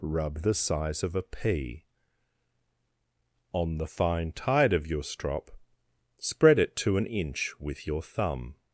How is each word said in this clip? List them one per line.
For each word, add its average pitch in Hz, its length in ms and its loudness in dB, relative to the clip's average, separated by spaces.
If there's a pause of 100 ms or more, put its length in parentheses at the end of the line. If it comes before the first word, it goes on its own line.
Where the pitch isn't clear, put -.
Rub 78 400 -2
the 107 120 4
size 78 500 -2
of 87 120 -4
a 95 60 2
pea 76 640 -4 (1700)
on 82 240 0
the 80 100 -2
fine 85 460 0
tide 131 400 2
of 78 140 2
your 78 180 -2
strop, - 460 -6 (680)
spread 156 400 6
it - 180 2
to 98 220 2
an 92 80 0
inch 87 540 -4
with 73 280 -6
your 78 140 -2
thumb. 71 540 -4 (180)